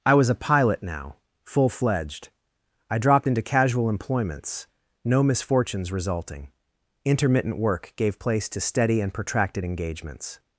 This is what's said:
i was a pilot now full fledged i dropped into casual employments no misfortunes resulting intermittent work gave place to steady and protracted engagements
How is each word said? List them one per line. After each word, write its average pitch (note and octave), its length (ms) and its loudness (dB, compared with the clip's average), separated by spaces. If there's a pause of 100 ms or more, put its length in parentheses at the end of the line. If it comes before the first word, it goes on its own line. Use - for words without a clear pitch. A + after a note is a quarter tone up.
i C#3 120 6
was C3 160 6
a A#2+ 40 2
pilot C#3 460 2
now D2+ 360 -8 (280)
full C3+ 240 2
fledged F2+ 600 -4 (600)
i A2 80 -2
dropped C#3 320 4
into A2+ 160 0
casual B2 460 0
employments G#2 800 -4 (360)
no C3 220 2
misfortunes A#2+ 680 0
resulting F2 640 -6 (520)
intermittent C3+ 520 2
work G#2 400 -2
gave G#2+ 240 -2
place A2 300 -2
to G2+ 100 -8
steady A2+ 420 0
and G2 100 -2
protracted G2+ 540 -4
engagements E2 760 -8 (180)